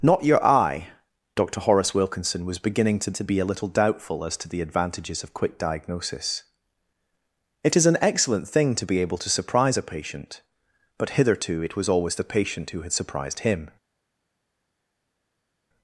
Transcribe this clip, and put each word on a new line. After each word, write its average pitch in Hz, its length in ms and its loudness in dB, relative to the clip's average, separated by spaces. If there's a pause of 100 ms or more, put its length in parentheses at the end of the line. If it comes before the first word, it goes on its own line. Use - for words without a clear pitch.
"Not 156 220 4
your 151 180 4
eye?" 85 440 4 (480)
Doctor 101 240 0
Horace 98 340 4
Wilkinson 95 500 -2
was 90 140 -6
beginning 107 420 0
to 101 140 -4
to 101 120 -6
be 98 160 0
a 92 60 0
little 98 220 -4
doubtful 90 580 0
as 82 120 -6
to - 120 -14
the 87 120 -4
advantages 85 640 -4
of - 100 -16
quick - 240 -4
diagnosis. - 840 -6 (1200)
It 156 120 4
is 170 120 6
an 165 140 6
excellent 135 460 0
thing 143 280 2
to - 100 -4
be 92 140 0
able 90 180 0
to - 120 -8
surprise 123 480 2
a 101 60 -2
patient, - 580 -12 (580)
but 113 120 -2
hitherto 98 520 2
it 85 120 -6
was 98 140 -2
always 87 260 2
the - 80 -4
patient - 480 -2
who 82 120 -8
had 85 100 -6
surprised - 480 -6
him. 87 300 -2 (2250)